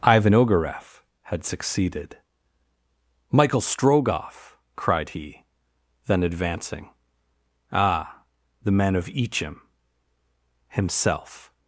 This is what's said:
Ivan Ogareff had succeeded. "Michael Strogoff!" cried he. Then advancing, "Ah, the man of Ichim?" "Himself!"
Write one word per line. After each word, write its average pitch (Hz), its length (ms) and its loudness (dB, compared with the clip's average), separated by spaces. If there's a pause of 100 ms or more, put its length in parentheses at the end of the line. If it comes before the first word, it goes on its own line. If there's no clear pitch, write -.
Ivan 107 300 6
Ogareff 101 720 0 (200)
had 85 200 -8
succeeded. - 720 -6 (1120)
"Michael 135 280 4
Strogoff!" - 960 0 (220)
cried 80 320 0
he. 76 360 -14 (600)
Then 92 180 2
advancing, 85 680 -6 (800)
"Ah, 92 520 -2 (400)
the 107 80 0
man 98 240 2
of 87 120 -2
Ichim?" 82 500 -6 (1120)
"Himself!" - 840 -4 (160)